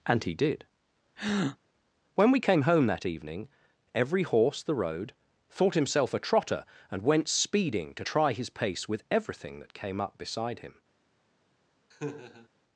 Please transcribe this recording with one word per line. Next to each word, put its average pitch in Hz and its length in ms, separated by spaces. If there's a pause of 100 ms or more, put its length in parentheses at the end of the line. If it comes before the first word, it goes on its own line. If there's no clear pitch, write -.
And 117 180
he 87 100
did. 135 320 (1500)
When 214 180
we 269 80
came 175 220
home 156 240
that 95 200
evening 80 420 (460)
every 143 280
horse 113 400
the 156 140
road 87 360 (380)
thought 185 240
himself 143 400
a 107 60
trotter 104 440 (260)
and 95 120
went 156 260
speeding 107 680
to - 100
try 151 300
his 117 160
pace - 400
with 107 220
everything 80 500
that - 120
came 98 280
up - 160
beside 113 420
him. - 200 (2000)